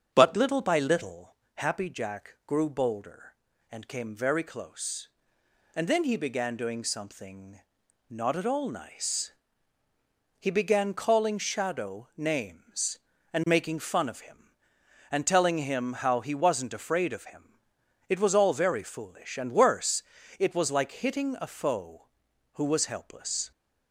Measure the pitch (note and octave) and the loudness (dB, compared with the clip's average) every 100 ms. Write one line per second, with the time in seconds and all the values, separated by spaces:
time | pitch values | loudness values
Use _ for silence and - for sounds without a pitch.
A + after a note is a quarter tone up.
0 | _ - C3+ G3 C4 C#4 F#3 D#3+ C#3 E3 | _ 8 8 8 2 2 2 0 2 0
1 | G2+ E2+ - _ _ - D3 D#3+ F#3 C3 | 0 -14 -20 _ _ -4 -4 -2 -6 -4
2 | G#2+ G#2 - _ - D3 D#3 C3+ B2+ G#2 | -6 -6 -14 _ -2 0 0 0 0 -2
3 | F#2+ - - _ _ _ _ A2+ - B2+ | -10 -20 -20 _ _ _ _ -16 -10 -10
4 | A2+ G#2 B2+ D#3 D#3+ A#2+ F#2 - - - | -8 -2 0 0 -2 -12 -12 -10 -8 -8
5 | - _ _ _ _ _ _ - E3+ E4+ | -12 _ _ _ _ _ _ -6 0 0
6 | D#4 G#3+ C#3+ B2 A#2+ A#2 A#2 A#2 A2 A2+ | 2 -2 -2 -2 -4 -4 -4 -4 -6 -6
7 | G#2 - G2 F#2+ F#2+ G2 _ _ _ _ | -10 -14 -16 -16 -18 -20 _ _ _ _
8 | _ A2+ A#2 D#3+ G3+ C4+ C4 G2+ D2+ - | _ -4 -2 0 -2 -2 -4 -8 -12 -8
9 | - - - _ _ _ _ _ _ _ | -4 -4 -6 _ _ _ _ _ _ _
10 | _ _ _ _ F#3+ F#3 G3+ G#3 G3+ F#3+ | _ _ _ _ 0 0 2 2 2 -2
11 | - A3 A3 G#3 - - F#3+ C#3+ G2+ G2 | 2 4 4 -2 -4 -2 -2 -4 -8 -10
12 | A#2+ - D#3 D3+ G2+ E2+ _ - - - | -14 -4 -2 -2 -4 -12 _ -6 -6 -6
13 | _ _ _ E3 E3 E3+ D#3+ D#3+ - F#3 | _ _ _ -2 4 4 2 -6 -2 0
14 | C3+ G2+ - - _ _ _ _ _ _ | 0 -6 -18 -20 _ _ _ _ _ _
15 | - D3 C#3+ F#3 F3+ E3 C#3 C3 B2 B2 | -4 -2 4 4 4 0 -2 -2 -4 -2
16 | C3+ B2 A2+ C#3+ F3 C#3 B2+ A2 - E3 | 0 0 0 2 2 2 -4 -8 -2 0
17 | E3+ A2 - E2+ _ _ _ _ _ _ | 0 -4 -12 -20 _ _ _ _ _ _
18 | _ F#3 G3+ G3+ G3 C3+ F3+ B2 F2+ - | _ 2 4 6 4 4 0 0 -6 -12
19 | G2+ F2 - - B2+ C#3 A#3+ G2 - - | -14 -16 -12 -6 0 6 6 6 -2 -4
20 | _ - - - F#3+ F3 D3 C#3 C#3 - | _ -20 -20 -2 0 2 2 0 -2 -2
21 | B3+ C#4 C#4 B3+ D#3 - D3+ A2 E2+ E2 | -4 -2 -4 -4 -10 -4 -2 -2 -6 -18
22 | _ _ _ _ _ - D3 D3+ - G#2+ | _ _ _ _ _ -4 0 2 0 -6
23 | - - - - - _ _ _ _ | -10 -16 -8 -6 -8 _ _ _ _